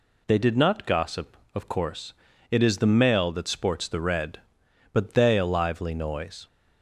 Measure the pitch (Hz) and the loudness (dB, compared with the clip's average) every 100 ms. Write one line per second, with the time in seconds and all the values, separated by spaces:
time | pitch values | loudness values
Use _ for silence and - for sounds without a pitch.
0 | _ _ - 107 117 117 160 208 - 87 | _ _ 0 2 2 2 0 0 -2 -2
1 | 82 - 80 _ _ 101 - - 80 78 | -2 -8 -12 _ _ -12 -6 -6 -6 -8
2 | - _ _ _ _ 120 117 98 107 110 | -18 _ _ _ _ 2 2 4 4 4
3 | 127 107 87 85 85 - 101 82 - 87 | 4 2 0 -4 -8 -4 -4 -4 -6 -4
4 | 85 85 76 - _ _ _ _ _ 113 | -2 -2 -4 -12 _ _ _ _ _ -4
5 | 98 - 120 107 90 90 85 82 85 80 | 0 2 4 4 0 0 -2 -2 -6 -4
6 | 78 76 85 - - _ _ _ | -4 -6 -8 -14 -20 _ _ _